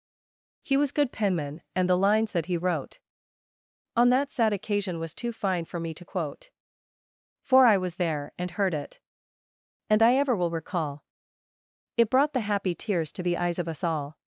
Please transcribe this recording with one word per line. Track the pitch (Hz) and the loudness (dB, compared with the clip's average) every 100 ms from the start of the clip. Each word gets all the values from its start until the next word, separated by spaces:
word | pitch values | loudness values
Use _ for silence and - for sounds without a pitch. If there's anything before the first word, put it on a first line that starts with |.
| _ _ _ _ _ _ - | _ _ _ _ _ _ -2
He | 269 | 0
was | 285 | 0
good | - 285 | 0 -2
penman, | - 208 175 143 151 _ - | 0 0 0 -4 -10 _ -2
and | 180 | 0
the | 180 | 2
lines | 196 214 220 | 2 2 0
that | 175 165 | -2 -2
he | 170 | -2
wrote | 180 160 - - _ _ _ _ _ _ _ _ _ - | 0 -2 -6 -16 _ _ _ _ _ _ _ _ _ 2
On | 247 | 4
that | 254 285 | 4 0
sad | - 220 | 0 0
occasion | 202 - 208 190 170 | 0 -2 -2 -2 -4
was | 160 | -6
too | - 233 | -4 -6
fine | - 196 180 170 | -2 -2 -2 -4
for | 175 | -4
me | 165 | -4
to | 156 | -6
quote, | 170 190 151 - - _ _ _ _ _ _ _ _ _ | -6 -4 -4 -6 -18 _ _ _ _ _ _ _ _ _
For | _ 262 | _ 6
I | 254 196 | 6 4
was | 180 | 0
there | - 170 151 143 - | -2 -2 -2 -6 -6
and | 180 | -6
heard | - 190 | -2 -2
it, | 156 143 - _ _ _ _ _ _ _ _ _ | -2 -6 -14 _ _ _ _ _ _ _ _ _
and | 214 | 4
I | 226 262 | 4 4
ever | 277 202 | 2 0
will | 175 | 0
recall | 165 - 180 151 143 _ _ _ _ _ _ _ _ _ - | -2 -4 -4 -4 -6 _ _ _ _ _ _ _ _ _ 0
It | 226 | 2
brought | 254 294 | 2 2
the | 240 208 | -2 -2
happy | 202 185 | -2 -2
tears | 175 - 180 160 | -4 -2 -2 -2
to | - | -4
the | 175 175 | -2 0
eyes | 175 175 | -2 -2
of | 165 | -4
us | 160 | -4
all. | 170 156 143 - _ | -2 -2 -4 -12 _